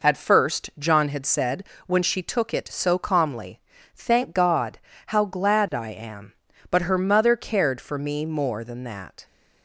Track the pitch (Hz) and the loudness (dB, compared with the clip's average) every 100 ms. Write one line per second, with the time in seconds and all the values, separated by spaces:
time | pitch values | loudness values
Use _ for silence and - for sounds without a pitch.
0 | 151 143 - 190 139 - - - 147 156 | 2 0 4 4 4 -4 -8 -6 2 2
1 | 147 143 135 - 123 147 - - - 180 | 2 -2 -2 0 0 -4 -10 -20 0 0
2 | 175 190 - - 220 139 - - 180 180 | 2 -2 -2 -4 -2 -4 -4 -4 0 0
3 | - 180 156 120 95 101 _ - - - | 2 2 2 -4 -10 -16 _ -20 -20 -12
4 | - 240 254 175 180 156 113 - _ - | 0 0 2 0 2 2 0 -6 _ -20
5 | - 214 208 180 196 214 202 127 113 98 | -2 0 0 0 2 2 2 -2 -6 -8
6 | 110 101 104 _ _ _ - 180 175 185 | -10 -12 -14 _ _ _ -2 -2 0 0
7 | 190 208 226 240 - 208 151 127 - 143 | 2 4 4 0 0 0 0 0 -6 -6
8 | 143 147 160 156 139 110 117 120 127 101 | -4 -4 -2 -2 -2 -2 -6 -8 -8 -10
9 | 95 - - _ _ _ | -12 -18 -20 _ _ _